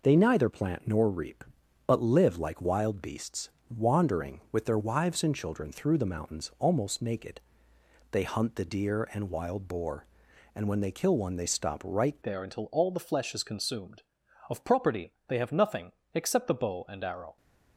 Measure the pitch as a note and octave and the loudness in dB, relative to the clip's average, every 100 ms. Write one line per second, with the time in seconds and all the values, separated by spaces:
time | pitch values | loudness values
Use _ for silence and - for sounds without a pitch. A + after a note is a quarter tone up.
0 | C3+ D#3 A3 A#3 A#2 - F#2+ F2+ - A2 | 8 8 8 6 2 0 -4 -2 0 2
1 | A2 F2+ D2+ - - - _ _ - B2+ | 4 0 -6 -10 -20 -20 _ _ 2 2
2 | A#2 C#3+ D#3+ F2 D#2 D#2 F2+ G2 A2 G2+ | 4 6 4 2 -6 -2 0 2 0 -4
3 | - D2 - - - _ _ A#2 A#2 D3+ | -10 -10 -10 -10 -12 _ _ 0 4 4
4 | E3 F2 C#2 D2 - A2 - A2 G#2+ C3 | 4 0 -4 -12 -4 -2 2 0 0 0
5 | F3 - D#3+ C#3 E2 D#2 D2+ - D3 D#3+ | 0 0 -2 -2 -6 -6 -10 -4 0 2
6 | G#2 D#2+ D2+ D#2 - _ D#3 E3 G2 - | 0 -4 -8 -10 -12 _ 2 2 -2 -4
7 | A#2 A2+ - - _ _ _ _ _ _ | -2 -4 -6 -16 _ _ _ _ _ _
8 | _ G2+ F2 A2+ A2+ - F2 G2 G2+ G#2+ | _ 0 0 0 0 -2 -4 -2 0 -2
9 | A2+ G#2 G2+ E2 E2+ G2+ F#2 F2+ E2 C#2+ | -2 -4 -4 -4 -4 -6 -6 -4 -4 -6
10 | - _ _ - - - G#2 G#2 G2 - | -12 _ _ -20 -16 -4 -2 0 -2 0
11 | F#3+ D#3 F2+ F2+ F2 - D#2 D2 F#2 G2 | 2 2 0 -2 -2 -2 -2 -4 -2 0
12 | C3+ D3 A#2 F#2+ F#2+ A2+ G#2+ D#3 F#3 F3+ | 0 0 -8 -6 -8 -8 -2 0 2 0
13 | - D3 - A2 - G#2 - A#2 F#2 - | -2 -2 -2 -6 -6 -6 -4 -6 -10 -18
14 | _ _ _ - - A#2+ - B3+ G#3 G#2+ | _ _ _ -20 -10 -10 2 4 4 -2
15 | E2+ _ - B2 A#2+ D3+ G#3 G2 F2 _ | -8 _ -4 -2 0 2 2 0 -10 _
16 | _ E3 - B3 A#3+ C3+ A2 F2+ - G2 | _ -6 0 0 0 -2 0 -4 -8 -6
17 | F#2+ F2+ E2 - _ _ _ | -6 -6 -12 -18 _ _ _